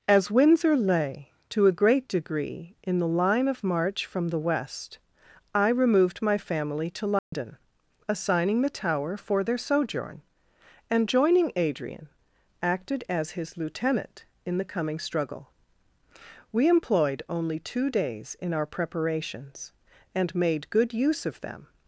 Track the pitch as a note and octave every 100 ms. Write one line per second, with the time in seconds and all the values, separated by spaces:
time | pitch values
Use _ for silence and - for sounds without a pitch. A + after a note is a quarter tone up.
0 | - G3+ F#3 A3 D4+ D#4+ D#4+ D4 G3 F3
1 | C#3+ C#3+ - _ _ A3 G3 E3+ G#3 C4
2 | B3+ F3+ - D#3 C3+ B2+ E3+ _ - F3+
3 | E3+ E3+ F3+ A3+ C4+ C4 F#3+ E3+ F3 G3+
4 | - F#3 E3+ D#3+ D#3+ D3+ C3 - - -
5 | _ _ _ - _ G3+ G#3 A#3+ B3+ G3
6 | F#3 - G#3+ G#3 - D#3+ D3 D3+ E3 -
7 | G3+ G3+ _ D#3+ A2+ - _ _ _ _
8 | - G#3 - F3 F3+ A3+ C#4 - F3+ D3+
9 | D3 G3+ - G3 G3 A#3+ - D4 C4+ C#3
10 | - - _ _ _ _ - - _ A3+
11 | A3 B3+ D4+ F4+ E4 F3+ E3 C3+ B2+ -
12 | D3+ _ _ _ _ _ F3 F#3 - C#4
13 | - F3 D#3 - D#3+ - D#3 - B3+ A#3+
14 | - - _ _ - F3 F#3 F#3+ D#3 D#3+
15 | - D#3+ C#3+ B2+ C3+ _ _ _ _ _
16 | _ - - - _ A3 D4+ F4 - F#3+
17 | D3 C#3 - E3+ E3 D#3 - B3 C4+ A#3
18 | D3 G#2+ A#2+ - F3 D#3+ D3+ - E3 E3+
19 | D#3+ D#3+ D#3 A2+ C#3 - - _ _ _
20 | _ F#3 F3+ F3 F3 D#3 - G#3+ A#3 A3
21 | C#4 D4+ D#3+ - - - C#3+ _